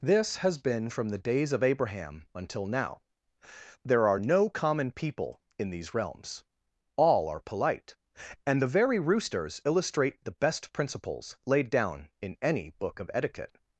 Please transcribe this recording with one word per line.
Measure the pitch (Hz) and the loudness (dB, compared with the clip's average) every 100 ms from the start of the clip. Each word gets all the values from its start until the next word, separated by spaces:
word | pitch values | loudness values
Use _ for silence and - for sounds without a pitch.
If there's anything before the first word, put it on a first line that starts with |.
This | 131 208 220 - | 4 4 2 0
has | 190 156 | 0 0
been | 135 117 113 | -2 -2 -2
from | - 110 | -2 -2
the | 101 | -2
days | 120 131 151 | 0 0 2
of | 127 | 2
Abraham | 127 135 120 98 76 78 - | 2 2 -2 -4 -8 -12 -14
until | 90 90 107 98 | -12 -8 -6 -2
now. | 127 95 - _ _ _ _ - - - - | -2 -4 -8 _ _ _ _ -20 -20 -20 -14
There | 127 120 107 | 2 6 6
are | 101 | 4
no | 107 185 208 | 4 4 2
common | - 156 156 131 | 0 0 0 -2
people | - 160 - 73 - _ - | -4 -6 -4 -8 -8 _ -6
in | 98 | -6
these | 87 82 117 | -4 -4 -4
realms. | 92 - - - _ _ _ _ _ - | -4 -8 -14 -16 _ _ _ _ _ 2
All | 160 117 80 | 4 4 0
are | 78 | -8
polite, | - 104 147 110 - - _ - - - - | -8 -2 -2 -2 -8 -20 _ -20 -20 -6 0
and | 139 | 2
the | 131 | 2
very | 165 254 233 | 2 2 2
roosters | 151 220 - 98 78 - | 2 2 0 -4 -4 -2
illustrate | 143 175 - - 135 - | 0 0 0 0 0 -2
the | - - | -12 0
best | 147 - - | 0 0 -8
principles | - 143 - - 65 - - - | -4 -4 -4 -8 -8 -10 -12 2
laid | 139 127 | 2 4
down | 127 101 71 73 _ | 2 2 -4 -14 _
in | 98 90 | -10 -4
any | 143 143 80 _ | -2 -2 -4 _
book | 92 - | -8 -6
of | 87 | -6
etiquette. | 120 147 - 64 _ _ | -4 -4 -6 -14 _ _